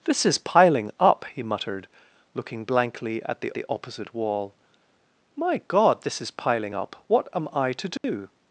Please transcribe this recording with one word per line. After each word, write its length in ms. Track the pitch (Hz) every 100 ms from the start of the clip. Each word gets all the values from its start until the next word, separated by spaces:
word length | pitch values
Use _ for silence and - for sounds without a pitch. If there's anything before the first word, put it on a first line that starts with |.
"This 200 | - 285
is 140 | 202 -
piling 500 | - 165 180 135 104 -
up," 260 | 185 - -
he 80 | -
muttered, 440 | 113 107 - 98 90 _ _ _ _
looking 320 | 127 - 113
blankly 560 | 110 123 120 - 117 113
at 160 | - 120
the 120 | -
the 120 | 120 -
opposite 460 | 120 127 117 104
wall. 400 | 117 110 104 101 _ _ _ _ _ _ _ _
"My 260 | - 339 330 _
God, 360 | 185 214 120
this 180 | 123 -
is 80 | 117
piling 460 | - 135 117 104
up. 240 | 101 - - _
What 220 | 214 -
am 160 | 180 156
I 180 | 143 131
to 160 | 127 185
do?" 400 | - 269 110 98 _ _